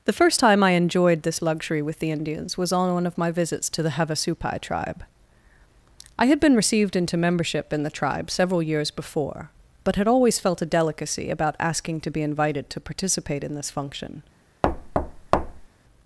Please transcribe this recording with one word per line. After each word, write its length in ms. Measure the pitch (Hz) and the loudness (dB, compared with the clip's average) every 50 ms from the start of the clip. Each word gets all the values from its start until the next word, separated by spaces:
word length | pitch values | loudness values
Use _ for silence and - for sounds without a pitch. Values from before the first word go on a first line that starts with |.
| _ | _
The 60 | - 202 | -2 2
first 280 | - 349 339 - - | 4 4 4 4 6
time 240 | 262 226 202 208 196 | 6 6 6 6 6
I 80 | 185 | 6
enjoyed 520 | 180 175 175 170 - 185 175 175 170 156 - | 6 4 4 4 4 4 4 4 4 2 0
this 180 | 165 160 - | -4 -4 -2
luxury 400 | 170 160 160 160 - - 165 151 | -2 -2 -2 -2 -4 -4 -2 -2
with 180 | 147 151 165 - | -2 -4 -4 -4
the 120 | 165 160 | -4 -4
Indians 440 | 156 147 156 151 151 - - 180 - | -2 -4 -4 -6 -6 -6 -8 -8 -4
was 160 | - 180 175 | -4 -2 0
on 220 | 185 180 185 180 175 | 2 2 2 2 0
one 120 | 175 175 | 0 -2
of 120 | 175 170 | -2 -2
my 140 | - 170 170 | -2 -2 0
visits 360 | 165 175 170 160 156 - - - | 0 0 -2 -2 -2 -6 -4 -6
to 120 | - - | -4 -2
the 100 | 156 160 | -2 -2
Havasupai 680 | 131 151 170 151 156 - - 175 165 _ - - - - | 0 0 -2 -2 -2 -2 -2 -4 -4 _ -4 -6 -6 -6
tribe. 440 | - - - 82 - 82 - - - _ _ _ _ _ _ _ _ _ _ _ - _ _ _ _ _ _ _ - - _ | -6 -6 -4 -4 -4 -6 -8 -12 -16 _ _ _ _ _ _ _ _ _ _ _ -20 _ _ _ _ _ _ _ -20 -14 _
I 80 | - 233 | 2 4
had 140 | 254 311 285 | 4 4 6
been 160 | - 302 262 | 6 6 6
received 400 | 220 190 - 233 214 208 190 - | 6 4 4 2 2 2 2 2
into 220 | 185 175 165 - | 0 0 0 0
membership 560 | 170 170 175 175 170 160 - - 151 - - - | 0 2 2 2 0 0 -2 -2 -4 -4 -2 -4
in 100 | 151 143 | -4 -4
the 60 | 156 | -4
tribe 400 | - - 151 135 - - - - | -4 -4 -4 -2 -2 -4 -6 -6
several 320 | - - 185 180 185 170 | 0 0 0 2 2 0
years 300 | 165 156 156 151 151 - | 0 0 0 -2 -2 -2
before, 580 | _ - 156 - - 160 139 - - - 156 - _ - - _ _ _ _ | _ -8 -12 -6 -4 -4 -4 -4 -6 -10 -16 -16 _ -20 -20 _ _ _ _
but 120 | 190 190 | 0 0
had 120 | 190 202 | 2 4
always 320 | 220 247 262 254 233 196 - | 4 6 6 6 4 4 2
felt 220 | - 196 175 - | 0 0 0 0
a 140 | 175 151 - | -2 0 2
delicacy 540 | 165 160 160 151 - 151 147 - - - - | 2 2 2 -2 -4 -6 -6 -6 -6 -4 -6
about 260 | 151 - 160 151 - - | -2 0 0 -2 0 -2
asking 400 | - 165 156 - - - 160 156 | -2 -2 -2 -4 -4 -4 -6 -4
to 100 | - 160 | -6 -4
be 120 | 147 156 | -4 -2
invited 480 | 151 147 147 147 151 151 147 143 - - | -2 -2 0 0 0 0 -2 -4 -8 -8
to 100 | - 180 | -12 -12
participate 640 | - - 156 - 196 185 - - - - 147 143 147 | -10 -10 -8 -6 -4 -2 -2 -4 -4 -4 -6 -6 -4
in 120 | 143 147 | -6 -8
this 140 | 147 143 - | -8 -10 -8
function. 520 | - 147 139 143 - - - - - 151 - - _ _ _ _ _ _ - - - - - - - - - - - - - - - - - - - - - - _ _ _ _ _ _ _ | -6 -6 -8 -6 -10 -10 -12 -12 -12 -16 -18 -20 _ _ _ _ _ _ -2 -2 -2 -4 -12 -6 -6 -4 -6 -6 -12 -18 -4 -4 -2 -2 -2 -6 -12 -16 -20 -20 _ _ _ _ _ _ _